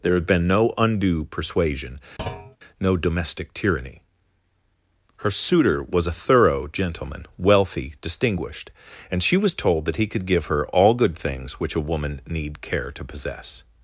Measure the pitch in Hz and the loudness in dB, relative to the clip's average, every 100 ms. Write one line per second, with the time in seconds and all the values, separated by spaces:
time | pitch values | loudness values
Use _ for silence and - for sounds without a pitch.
0 | 90 90 85 90 87 98 113 - 113 107 | 2 0 2 2 4 2 2 2 0 2
1 | 92 82 73 - 78 95 82 67 67 64 | 0 0 -4 -4 -2 0 0 -2 -10 -14
2 | - - - - - _ - _ 95 92 | -16 -10 -10 -10 -18 _ -20 _ 0 2
3 | 85 85 82 - - - 104 73 64 - | 0 -2 -4 -6 -10 -2 0 0 -6 -18
4 | _ _ _ _ _ _ _ _ _ _ | _ _ _ _ _ _ _ _ _ _
5 | _ _ 104 - - 180 117 71 67 87 | _ _ 0 2 4 4 4 2 0 0
6 | 85 - - 127 95 69 73 - 92 82 | 0 -4 4 6 6 2 -4 -4 -4 -4
7 | - - - - 92 101 95 - 65 - | -10 -12 -14 -2 4 4 4 -4 -8 -8
8 | 98 - 123 90 - - - _ - - | -6 -2 0 -2 -6 -12 -18 _ -20 -20
9 | - 90 - 185 202 - 101 82 78 80 | -6 -2 2 2 2 0 2 2 0 -2
10 | 107 95 92 87 - 73 - - 101 120 | -2 -2 0 0 0 -2 2 6 6 6
11 | 110 76 - 65 64 - 101 82 76 80 | 2 0 -6 -6 -10 -6 -4 -4 -2 -4
12 | 73 69 - 82 73 73 - 82 64 - | -4 -6 -6 -6 -6 -10 -6 -6 -6 -10
13 | 65 73 - 57 - - - _ | -12 -8 -8 -8 -8 -10 -12 _